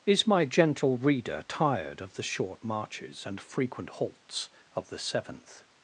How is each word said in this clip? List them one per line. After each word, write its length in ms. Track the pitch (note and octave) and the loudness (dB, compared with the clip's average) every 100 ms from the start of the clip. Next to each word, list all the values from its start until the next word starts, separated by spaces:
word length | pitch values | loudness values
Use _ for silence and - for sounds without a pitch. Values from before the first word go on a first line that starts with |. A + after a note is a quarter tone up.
| - | 4
Is 180 | G3 | 4
my 200 | - F#3+ | 6 4
gentle 520 | C#3+ F3 E3 C#3+ C#3 B2 | 6 6 6 6 2 4
reader 480 | C3+ C#3 G#2 D2+ - | 4 2 0 -8 -8
tired 540 | - D3+ A2+ D2 D2 | 0 2 2 -4 -10
of 140 | F#2+ | -12
the 80 | - | -8
short 420 | - - G2 F#2 | -8 -4 -4 -4
marches 640 | A2+ A2 G#2+ - - C#2+ G2+ | -6 -4 -6 -12 -14 -12 -10
and 120 | G2 | -12
frequent 520 | - - B2+ - F2+ | -8 -4 -4 -4 -12
halts 600 | - A#2 - _ - - _ _ | -6 -6 -6 _ -10 -10 _ _
of 140 | - - | -10 -8
the 100 | F2+ | -10
Seventh? 680 | - A#2+ - F2 - - _ _ | -4 -6 -6 -16 -18 -20 _ _